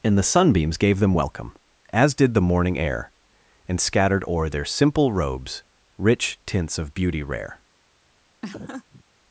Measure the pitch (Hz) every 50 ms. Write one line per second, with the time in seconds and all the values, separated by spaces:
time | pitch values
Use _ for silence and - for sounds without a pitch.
0 | - 113 101 98 95 - - 175 185 165 104 87 76 80 82 - 101 101 101 95
1 | 104 98 92 82 69 69 _ - 57 58 - - _ _ _ _ _ - - 110
2 | 131 151 131 - 139 123 113 104 92 87 87 87 87 90 90 67 82 73 64 57
3 | 57 - _ _ _ _ _ _ _ _ _ _ _ - 90 90 - - - 104
4 | 95 95 98 98 - - 87 82 80 78 73 71 78 - - - 139 151 147 156
5 | 147 127 107 92 76 69 65 65 64 - - - _ _ _ _ _ _ _ -
6 | 92 107 123 - - - - _ _ - - 98 85 78 - - 80 71 - -
7 | 92 90 80 78 71 69 67 55 50 50 - _ _ _ _ _ _ _ _ _
8 | _ _ _ _ _ _ _ _ - 190 - - - - 254 262 _ _ _ -
9 | _ _ _ _ _ _